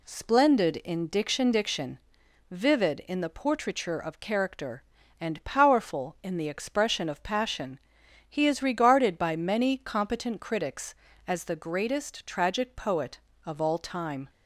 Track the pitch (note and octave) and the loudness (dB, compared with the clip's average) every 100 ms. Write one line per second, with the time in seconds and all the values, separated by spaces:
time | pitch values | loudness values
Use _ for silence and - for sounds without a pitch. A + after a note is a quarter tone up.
0 | - - - A#3 D4+ C4 E3+ - - E3 | -16 -16 2 6 6 6 4 0 -4 -4
1 | E3 G3 G#3+ - B3 A3 G#3 - C3 C3 | -2 -2 -2 0 2 2 0 -6 -6 -10
2 | _ _ _ _ _ F3+ B3 D4 F3+ C#3+ | _ _ _ _ _ 0 2 4 2 0
3 | - F#3 E3 - C#4+ D4+ - - - D#3+ | -6 -4 -4 -4 -2 -2 -4 -6 -6 -6
4 | D#3+ - - G#3 F#3+ - C#3 A#2 _ _ | -6 -10 -4 -2 -2 -4 -10 -10 _ _
5 | _ _ E3 D3+ - C4+ C#4+ B3 - D3 | _ _ -6 -6 -4 6 6 6 2 -8
6 | C3 - F#3+ F3+ D3+ C#3+ - G#3 A3 - | -8 -10 -6 -4 -4 -6 -4 0 2 0
7 | E3 D3 - G#3+ A3 - C3 C3 _ _ | -4 -6 -4 -2 -2 -4 -8 -12 _ _
8 | _ - _ - D4 C#4 C4+ A3+ A#3+ C#4 | _ -20 _ 0 2 2 -2 4 6 6
9 | A#3 E3+ E3 D#3+ F3 G#3+ B3+ C4 - G#3+ | 4 2 -2 0 0 2 2 0 -4 -4
10 | G#3 A#3 B3 G3+ - G#3+ D3 - - - | -2 -4 -4 -8 -6 -4 -4 -8 -14 -16
11 | _ - - F3+ - D#3+ E3+ F3+ A3+ C#4+ | _ -16 -6 -6 -4 -6 -4 -2 0 -2
12 | - - - - F3+ F#3+ B3 - G#3+ E3+ | -4 -14 -10 0 0 0 -6 -4 -2 0
13 | B2 - _ _ - D3+ D#3 E3+ - F3+ | -2 -10 _ _ -12 -2 -2 -2 -4 -6
14 | E3 C#3 C3+ _ | -6 -8 -10 _